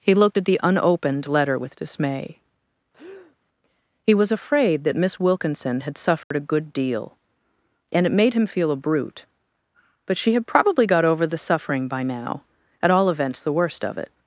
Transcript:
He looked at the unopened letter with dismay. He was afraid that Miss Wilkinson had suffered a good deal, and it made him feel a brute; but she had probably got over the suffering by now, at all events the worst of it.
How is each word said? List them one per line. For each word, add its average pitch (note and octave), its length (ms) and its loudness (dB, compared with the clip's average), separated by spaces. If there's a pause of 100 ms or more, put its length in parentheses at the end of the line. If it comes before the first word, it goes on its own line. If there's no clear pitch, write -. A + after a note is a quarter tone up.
He F#3+ 140 4
looked G#3 240 4
at F#3 80 -2
the F#3+ 160 2
unopened E3 640 0
letter C#3+ 300 0
with B2+ 180 -10
dismay. - 640 -6 (1700)
He A3 100 4
was G#3 180 2
afraid G#3+ 500 0
that D3+ 140 0
Miss F3+ 240 -2
Wilkinson D3+ 640 -2
had C#3+ 140 -10
suffered - 400 -2
a C#3+ 140 -6
good D#3 240 -2
deal, B2+ 420 -4 (760)
and F3 160 2
it - 40 2
made G#3+ 220 4
him A3+ 140 0
feel E3 240 -2
a C#3+ 40 0
brute; C#3 480 -4 (800)
but F#3 140 -2
she A3+ 160 2
had A#3 140 0
probably D4 400 4
got E3+ 160 4
over E3 240 2
the D#3+ 100 -4
suffering C#3+ 480 -2
by C3 160 -6
now, B2 400 -6 (400)
at E3+ 80 2
all F#3+ 180 4
events C#3+ 320 -2
the D3+ 120 -4
worst E3 320 -2
of G#2 140 -6
it. - 120 -10 (160)